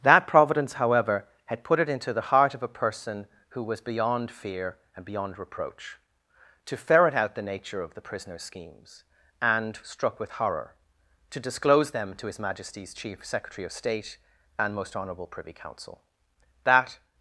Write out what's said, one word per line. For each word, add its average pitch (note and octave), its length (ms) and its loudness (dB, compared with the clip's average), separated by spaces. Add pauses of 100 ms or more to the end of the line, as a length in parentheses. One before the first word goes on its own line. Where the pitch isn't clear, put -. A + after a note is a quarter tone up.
That D#3+ 240 8
Providence, D3 460 6
however, A#2 520 2 (200)
had - 180 -8
put D#3+ 160 4
it D#3+ 100 0
into B2+ 240 -4
the G#2+ 160 -4
heart C3+ 240 6
of B2 100 -8
a - 140 -10
person G#2+ 500 -4 (220)
who B2 140 -8
was A2 180 -4
beyond A#2 500 -2
fear F#2 460 -8 (180)
and F#2 100 -16
beyond G2 320 -8
reproach, - 600 -10 (680)
to C3 120 -6
ferret E3 360 6
out A2 220 0
the A2+ 60 -6
nature G2 400 -6
of E2 120 -10
the - 80 -14
prisoner's F#2 420 -12
schemes, E2 600 -18 (380)
and, A2 420 0
struck - 360 -4
with G#2+ 120 -8
horror, F2+ 440 -2 (560)
to - 80 -8
disclose C#3+ 520 4
them G2+ 240 -6
to A2+ 120 -10
his G2 120 -8
Majesty's G2 540 -10
Chief - 320 -12
Secretary - 400 -6
of E2+ 60 -10
State - 460 -6 (420)
and G#2 160 0
most G2 200 -6
honourable F#2 320 -8
Privy E2+ 260 -14
Council. - 480 -16 (640)
That B2+ 360 4 (220)